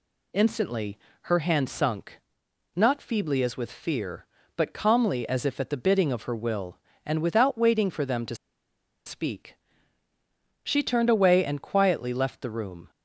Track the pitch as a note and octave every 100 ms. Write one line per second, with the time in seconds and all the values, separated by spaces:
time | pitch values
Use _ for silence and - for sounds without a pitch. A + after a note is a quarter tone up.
0 | _ _ _ F3+ A3 - E3+ A#2+ G#2 G2+
1 | _ _ - F3 D3+ D#3 C3+ - C3+ G2+
2 | - - _ _ _ _ _ - A3+ C#4+
3 | - A3 D#3+ C#3 B2 C3 A#2+ - - C#3
4 | F#2+ E2 _ _ _ - D#3+ - G#3+ A#3+
5 | A3+ B2+ - C3 C#3+ - C3 C3 F#3 G3
6 | D#3+ A#2+ - A#2 A#2 G#2+ F2+ - _ _
7 | - D#3 E3 G#3+ C4+ A3 A#3 A3 G3 -
8 | C3+ A#2+ A#2 A2+ _ _ _ _ _ _
9 | - - D3+ G2+ - _ _ _ _ _
10 | _ _ _ _ _ _ - C#4+ C#4+ A#3+
11 | A#3 A3 F#3 F3+ D#3+ C#3+ - G3 G3 D#3
12 | B2 B2 C3 - A#2+ A2 G2+ F2 D#2+ _